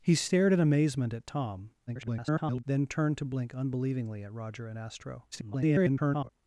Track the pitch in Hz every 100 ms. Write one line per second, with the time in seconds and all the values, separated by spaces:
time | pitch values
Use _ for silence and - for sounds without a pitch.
0 | - 160 - 180 190 185 160 143 151 131
1 | 120 117 - 147 120 95 107 _ - 117
2 | 117 113 117 156 156 127 127 139 139 -
3 | 151 147 143 131 120 127 135 127 131 131
4 | 113 107 101 113 110 107 113 110 113 -
5 | 127 123 _ - 113 135 156 147 - 139
6 | 147 147 139 _